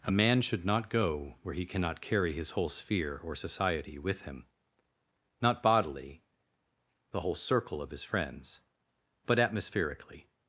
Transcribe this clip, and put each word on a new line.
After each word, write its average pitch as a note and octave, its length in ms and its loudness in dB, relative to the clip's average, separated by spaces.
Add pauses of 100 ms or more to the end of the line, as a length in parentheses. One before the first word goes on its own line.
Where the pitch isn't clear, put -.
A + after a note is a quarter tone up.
A - 80 0
man A2 300 6
should G2+ 240 -2
not G#2 260 2
go D2+ 520 0
where D2 120 -6
he F2+ 120 -4
cannot E2+ 340 -2
carry F#2 320 0
his D#2 200 -4
whole E2+ 180 0
sphere D2+ 520 -4
or D#2+ 140 -6
society E2 600 -2
with F#2 240 -2
him, C2 240 -12 (960)
not A#2+ 200 2
bodily, D2 600 2 (920)
the G2 80 -2
whole E2+ 160 0
circle F#2+ 460 0
of C#2 80 -8
his D2+ 140 -8
friends, C#2 580 -4 (640)
but A#2 120 4
atmospherically. F#2+ 920 0 (180)